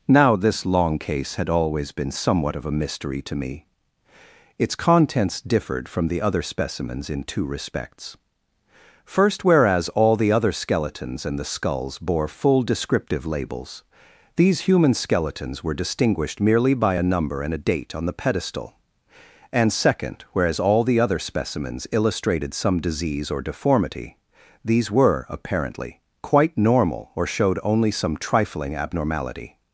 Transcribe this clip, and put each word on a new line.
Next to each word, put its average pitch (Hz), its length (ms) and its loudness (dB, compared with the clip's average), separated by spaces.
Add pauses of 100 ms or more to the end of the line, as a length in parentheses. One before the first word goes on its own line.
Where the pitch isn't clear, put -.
Now, 135 280 8
this 98 300 0
long 87 320 2
case 71 380 -6
had 85 140 -4
always 78 420 0
been 69 200 -6
somewhat 73 440 0
of 69 100 -8
a 76 60 -4
mystery 73 520 -4
to - 120 -10
me. 69 300 -8 (920)
Its - 180 -2
contents 151 680 2
differed 65 460 -2
from 85 200 -2
the 80 140 -2
other 92 200 0
specimens 67 680 -6
in 71 140 -6
two 90 220 -4
respects. - 720 -10 (880)
First, - 400 0
whereas 107 440 6
all 110 260 4
the 104 160 2
other 107 200 2
skeletons 73 760 -4
and 71 140 -4
the 67 60 -4
skulls 67 540 -4
bore 80 280 0
full 135 360 2
descriptive 110 600 -2
labels, 65 580 -8 (540)
these 175 240 4
human 170 320 4
skeletons 73 720 -2
were 80 100 -2
distinguished 87 680 -2
merely 113 320 4
by 113 220 2
a 87 100 0
number 78 380 0
and 78 120 -4
a 82 40 -2
date 78 400 -2
on 82 100 -6
the 87 80 -2
pedestal; 85 640 -6 (760)
and, 113 220 2
second, - 600 -2
whereas 87 260 0
all 104 240 4
the 117 160 2
other 101 180 2
specimens 65 720 -6
illustrated 98 640 0
some 92 260 0
disease 76 520 -4
or 69 100 -4
deformity, 76 800 -2 (440)
these 113 280 2
were, 101 360 4
apparently, 65 760 -6 (200)
quite 151 360 2
normal 104 580 2
or 87 100 -2
showed 95 380 0
only 107 300 2
some 78 240 -2
trifling 76 580 -2
abnormality. 73 800 -4 (180)